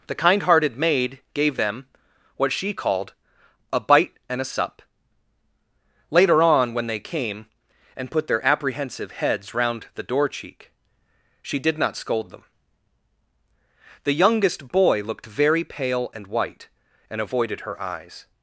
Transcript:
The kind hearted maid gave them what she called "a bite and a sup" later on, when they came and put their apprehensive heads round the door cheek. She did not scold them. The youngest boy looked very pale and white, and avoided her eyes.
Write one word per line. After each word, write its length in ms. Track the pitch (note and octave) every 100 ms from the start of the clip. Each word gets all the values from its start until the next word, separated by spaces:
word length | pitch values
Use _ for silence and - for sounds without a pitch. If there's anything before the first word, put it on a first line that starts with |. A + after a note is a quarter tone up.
| -
The 80 |
kind 280 | C#3+ E3+ G3+
hearted 340 | D#3+ D#3+ D3+ A#2+
maid 420 | E3 C#3 B2 C3 _
gave 240 | C#3+ D3+
them 320 | B2+ G#2+ A2 C3+ _ _ _ _ -
what 160 | C3+
she 200 | - G3
called 400 | G3+ A2 F#2+ G2 _ _ _ _ _ _
"a 80 | B2+
bite 320 | - C#3+ - _ _
and 120 | B2+
a 40 |
sup" 360 | C3+ - F2+ _ _ _ _ _ _ _ _ _ _ _ _ _ _
later 300 | D#3+ F#3 D#3
on, 320 | E3 D3 A#2+
when 140 | A#2 A#2
they 140 | A2
came 460 | - E3 A#2 G#2 A2 _ _ _ _ -
and 140 | B2+
put 180 | D#3 D#3
their 160 | A2
apprehensive 680 | C3 D3+ C#3 B2+ C3+ - G2
heads 420 | - C#3+ G#2+ G2+
round 340 | A#2+ A#2+ A#2 -
the 80 | -
door 260 | G2+ C3 C#3+
cheek. 420 | - F2+ _ - _ _ _ _ _ _ _
She 160 | - C#3
did 180 | D3+ D#3
not 200 | B2 -
scold 340 | - A2+ G2
them. 140 | - _ _ _ _ _ _ _ _ _ _ _ _ _ _ - -
The 80 | D3
youngest 560 | D3 F#3+ A3+ G3 - C3+
boy 340 | F#3 F#3 G#2+
looked 220 | G#2 G#2+
very 400 | A2+ G#2+ D3 E3
pale 440 | D#3+ - C3 B2+ B2
and 140 | A2 G2
white, 420 | A2+ F2 - - _ _ _ _
and 100 | A2
avoided 420 | G#2 B2+ A2+ G2+
her 200 | A2 G2
eyes. 460 | F#2+ E2+ E2+ - - _